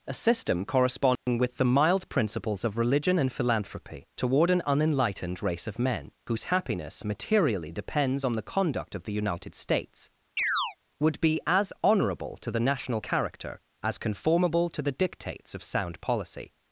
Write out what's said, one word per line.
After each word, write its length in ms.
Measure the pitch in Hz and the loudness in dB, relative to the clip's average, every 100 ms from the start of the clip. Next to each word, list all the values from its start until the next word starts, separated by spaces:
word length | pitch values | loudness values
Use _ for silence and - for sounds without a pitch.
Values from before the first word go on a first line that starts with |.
| - | -4
A 80 | |
system 500 | 131 226 240 - 87 | 0 2 2 2 0
corresponding 720 | 98 131 127 - 131 127 - 120 | 2 2 2 2 2 2 0 2
with 200 | 123 - | 0 2
the 320 | 123 131 160 | 4 6 4
mild 200 | 190 - | 2 0
principles 560 | - 107 110 110 101 | 0 0 -2 -2 -2
of 100 | 113 | -2
religion 440 | 107 120 139 180 185 | 0 2 2 2 2
and 120 | 131 | 2
philanthropy 760 | - 123 113 101 92 - 71 - | 0 0 0 -2 -10 -10 -14 -12
toward 340 | - 123 135 170 | -4 2 4 4
an 140 | 180 | 2
unenlightened 760 | - 139 156 139 113 101 85 90 | 2 2 2 2 0 -2 -4 -2
race 240 | 98 87 - | -2 -2 -4
of 120 | 98 | -2
men, 340 | 127 98 69 _ - | -2 -2 -6 _ -4
whose 160 | 117 | -4
happiness 580 | - 185 185 95 76 - | 0 -2 0 -4 -4 -4
materially 720 | 104 107 - 214 156 98 80 | -4 -4 0 2 2 0 -4
depends 520 | 90 - 151 135 139 | -8 -4 -2 0 0
on 100 | 135 | 0
the 160 | 110 - | -2 -2
conduct 460 | - 185 104 78 | 0 0 -2 -6
of 100 | 92 | -8
the 80 | 107 | -4
United 420 | 104 104 87 - | -2 -2 -4 -6
States, 560 | - - 147 - - - _ _ - - - - - _ _ | -8 -2 -2 -2 -12 -12 _ _ -4 -2 -2 -4 -10 _ _
would 200 | 156 147 | 0 2
be 220 | 160 156 - | 0 0 0
as 260 | 180 202 - | 0 0 0
honorable 540 | 180 214 110 90 65 - | 2 4 2 0 -6 -8
to 140 | - | -4
the 80 | 113 | 0
national 420 | 123 139 - 113 | 0 0 -2 -4
character 640 | - 160 104 - 71 - _ _ | -2 -2 -2 -6 -10 -10 _ _
as 140 | 110 - | -4 -2
conformable 680 | 110 104 160 170 175 170 170 | -4 0 2 4 4 2 0
to 140 | - | -2
the 100 | 139 | -4
dictates 640 | 135 185 - - 73 - | 0 -2 -2 -8 -8 -10
of 80 | 98 | -8
sound 380 | - 113 90 82 | -2 -2 -2 -6
policy. 520 | - 117 90 - 58 _ _ | -2 -2 -2 -8 -10 _ _